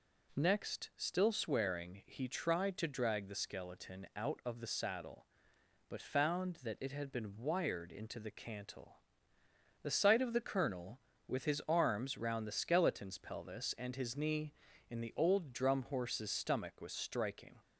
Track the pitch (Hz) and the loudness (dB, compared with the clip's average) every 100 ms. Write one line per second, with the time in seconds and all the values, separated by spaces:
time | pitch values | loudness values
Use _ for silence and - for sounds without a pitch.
0 | _ _ _ - 165 202 - - - - | _ _ _ 2 4 2 0 -8 -10 -8
1 | - - 214 214 - 127 98 87 87 95 | -4 2 4 2 2 2 2 0 -4 -10
2 | - - 127 - - 170 196 185 156 135 | -12 -4 -4 -2 0 2 2 0 -4 2
3 | 120 107 98 98 - 98 90 92 - 95 | 2 2 -2 -6 -4 -4 -6 -8 -10 -10
4 | 95 - 117 - 123 117 117 - 107 92 | -8 -4 -2 -2 -4 -6 -6 -2 -2 -4
5 | 82 - _ _ _ _ _ _ _ 113 | -6 -12 _ _ _ _ _ _ _ -10
6 | - 143 151 175 185 165 120 107 131 139 | 0 2 4 2 0 -2 -4 -4 -4 -4
7 | 143 127 107 101 131 180 151 90 85 - | -4 -2 -4 -2 0 2 2 0 -4 -8
8 | 113 120 107 - - 104 101 - 65 - | -8 -6 -8 -8 -8 -8 -10 -14 -16 -20
9 | _ _ _ _ _ _ _ _ 151 - | _ _ _ _ _ _ _ _ -2 4
10 | 202 233 254 233 - 202 143 90 90 127 | 6 6 4 0 0 2 2 0 -6 -12
11 | _ _ - 127 - 147 - 170 143 104 | _ _ -4 0 0 0 2 4 6 2
12 | 131 117 117 113 107 - - 170 160 - | -2 -2 0 0 -2 -4 4 6 6 4
13 | 98 - - 90 90 98 - - 123 127 | -8 -8 -6 -6 -6 -6 -6 -4 -4 -2
14 | 120 123 151 151 151 _ - - _ 117 | -2 0 0 0 -4 _ -20 -20 _ -4
15 | 117 - 165 196 156 120 131 135 127 135 | -2 2 4 4 0 0 2 2 0 -2
16 | 123 - 107 - - 131 87 - 90 - | -2 -4 -2 -2 0 0 0 -8 -8 -6
17 | - 123 107 - - 117 _ | -4 0 0 -2 -16 -18 _